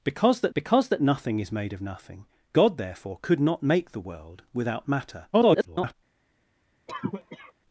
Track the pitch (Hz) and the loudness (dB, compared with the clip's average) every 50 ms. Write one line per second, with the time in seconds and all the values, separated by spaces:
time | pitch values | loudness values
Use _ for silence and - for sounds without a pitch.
0 | _ - - - - 240 254 - - - - 151 - - 226 262 269 - 202 - | _ -6 -2 2 4 4 4 4 0 -2 -2 -4 0 4 2 2 4 2 0 2
1 | 143 139 143 135 - 127 110 107 101 - 107 107 104 101 101 92 98 98 95 - | 2 2 2 0 -2 -2 -2 -2 -2 -4 -4 -4 -4 -4 -6 -8 -8 -10 -10 -14
2 | - - 95 98 101 _ _ _ _ _ - 156 202 233 175 127 101 92 90 - | -16 -20 -20 -20 -20 _ _ _ _ _ 4 4 4 4 2 -2 -8 -8 -10 -12
3 | - 98 95 - - - 175 143 143 156 165 - - 139 160 185 170 _ - 110 | -12 -12 -12 -10 0 0 2 4 4 0 0 0 2 2 2 2 0 _ -12 -10
4 | 87 92 85 80 78 80 87 - _ _ - 120 120 117 113 113 _ 139 139 135 | -10 -10 -12 -14 -16 -18 -20 -20 _ _ -6 -4 -2 -2 -4 -4 _ -4 -4 -4
5 | - - - - - _ - 214 240 214 160 - - - 87 - - - - _ | -4 -10 -16 -18 -12 _ 2 4 6 6 4 4 2 -4 -6 -6 -6 -6 -8 _
6 | _ _ _ _ _ _ _ _ _ _ _ _ _ _ _ _ _ - - - | _ _ _ _ _ _ _ _ _ _ _ _ _ _ _ _ _ -14 -14 -8
7 | - - - 196 _ _ 175 - - - _ _ _ _ | -8 -8 -8 -10 _ _ -20 -20 -20 -20 _ _ _ _